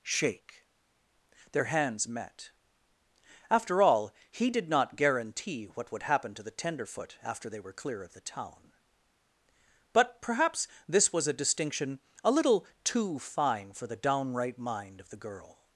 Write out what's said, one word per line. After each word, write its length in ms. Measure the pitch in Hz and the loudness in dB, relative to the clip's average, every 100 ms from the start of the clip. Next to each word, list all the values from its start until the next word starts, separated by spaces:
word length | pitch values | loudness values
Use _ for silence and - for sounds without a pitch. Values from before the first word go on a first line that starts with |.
"Shake." 600 | - - 147 98 - - _ _ _ _ _ _ _ _ - | -4 0 0 -2 -18 -20 _ _ _ _ _ _ _ _ -4
Their 140 | 147 | -2
hands 420 | 113 156 143 107 - | 0 0 0 -2 -6
met. 440 | 117 98 - - _ _ _ _ _ _ _ - - - | -6 -10 -16 -20 _ _ _ _ _ _ _ -20 -20 0
After 320 | 226 226 185 | 0 2 6
all, 320 | 190 113 104 _ _ | 8 6 2 _ _
he 180 | - 247 | -2 0
did 200 | 240 165 | 0 2
not 260 | 151 123 | 2 2
guarantee 720 | - 143 127 110 - - 135 | 2 2 2 -2 -8 -8 -8
what 260 | 101 - 120 | -8 -10 -8
would 120 | 110 | -6
happen 300 | - 143 110 | 0 0 0
to 80 | 101 | -10
the 80 | 104 | -12
tenderfoot 680 | - 170 151 104 - 92 - | -6 -6 -4 -8 -8 -10 -10
after 280 | 120 113 117 | -8 -8 -8
they 100 | 104 | -10
were 140 | 95 | -12
clear 280 | - 147 107 | -8 -6 -6
of 100 | 90 | -10
the 80 | - | -16
town. 500 | - - 98 - - _ _ _ _ _ _ _ _ _ _ _ _ | -12 -10 -10 -12 -20 _ _ _ _ _ _ _ _ _ _ _ _
But 280 | 226 240 - | 4 4 -2
perhaps 460 | - 233 - - - - - | -6 2 2 0 -8 -10 0
this 240 | 180 - | 2 4
was 160 | 170 147 | 2 0
a 60 | |
distinction 680 | 135 139 - 151 - 135 135 _ - | 0 -2 0 -2 -2 -4 -6 _ 0
a 80 | 214 | 4
little 340 | 285 302 202 - _ | 4 6 4 2 _
too 360 | - 240 202 143 | -2 0 -2 -4
fine 540 | - - 143 107 98 | -6 0 2 2 -4
for 140 | 98 120 | -12 -10
the 80 | |
downright 640 | 107 143 139 135 123 123 120 | -2 0 2 0 0 -2 -4
mind 420 | 120 107 101 95 | -6 -6 -8 -16
of 80 | 92 | -18
the 80 | 107 | -12
girl. 440 | 110 98 85 - _ | -10 -10 -14 -20 _